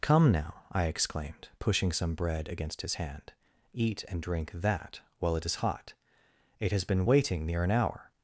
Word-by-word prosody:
"Come 155 -2 +8
now," 75 -6 -2
I 90 -3 +1
exclaimed, 80 -1 -2
pushing 95 -3 +2
some 80 0 0
bread 80 -2 -3
against 80 -3 -5
his - - -1
hand, 75 +1 -7 0.4
"eat 115 -3 -1
and 85 -4 -4
drink 80 -2 -4
that, 95 +1 -2 0.2
while 85 -1 +1
it 80 - -5
is - - +1
hot: - - -3 0.6
it - - 0
has 100 -3 +1
been 95 -2 +1
waiting 120 - +4
near 85 +1 -1
an 90 - +2
hour." 120 +1 0
85 Hz, 180 wpm, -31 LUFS, 80-105 Hz, 0.6 s, Come